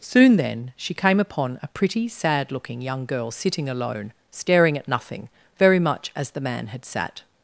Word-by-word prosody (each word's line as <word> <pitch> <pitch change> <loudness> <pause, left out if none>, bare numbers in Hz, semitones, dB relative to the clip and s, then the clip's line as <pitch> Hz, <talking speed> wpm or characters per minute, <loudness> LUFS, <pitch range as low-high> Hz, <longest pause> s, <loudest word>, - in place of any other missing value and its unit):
Soon 250 -1 +8
then 125 - -3
she 180 +6 -6
came 190 +3 +4
upon 135 -10 -2
a 150 - -9
pretty, 225 +7 -1
sad 155 - -1
looking 125 -2 -8
young 130 0 -6
girl 120 -3 -4
sitting 165 +3 -3
alone, 120 -4 -6 0.2
staring 170 -5 +4
at - - -13
nothing, - - -5 0.3
very 190 -1 +7
much 155 -5 -1
as 145 -3 -5
the 145 - -9
man 125 -4 -5
had 125 +3 -13
sat. - - -6
145 Hz, 185 wpm, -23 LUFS, 125-185 Hz, 0.3 s, Soon